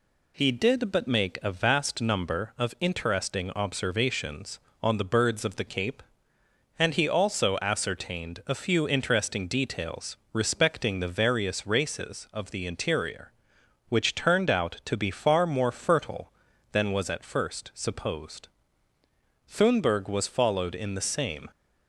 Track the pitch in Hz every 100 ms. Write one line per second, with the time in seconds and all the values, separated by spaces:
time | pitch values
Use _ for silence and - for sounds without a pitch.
0 | _ _ _ - 139 120 226 262 107 175
1 | 127 117 92 - 104 92 117 139 - -
2 | 113 101 85 85 110 - 120 - 180 180
3 | 117 95 - 98 90 - 101 - 92 98
4 | 127 - 76 73 104 - _ _ 110 107
5 | 92 117 120 110 110 - - - 101 -
6 | - _ _ _ _ _ _ - 165 156
7 | 151 165 202 - 104 95 101 104 - 92
8 | - 87 82 85 - 135 - 175 151 139
9 | - 113 - 107 90 127 135 - 82 -
10 | - - _ 110 107 - 160 - 113 95
11 | 90 90 113 120 98 - - 113 151 -
12 | - - - 107 98 98 90 87 - 156
13 | 82 - - _ _ _ _ _ _ 113
14 | - - 165 185 175 92 85 - - 113
15 | 104 - 151 156 175 135 123 - - 160
16 | - - - _ _ _ _ 107 104 98
17 | 92 82 - - 80 - - - - -
18 | 110 80 78 - - _ _ _ _ _
19 | _ _ _ _ _ - 214 247 139 104
20 | 98 101 - - 120 95 90 - 104 95
21 | - - 120 73 - _ _ _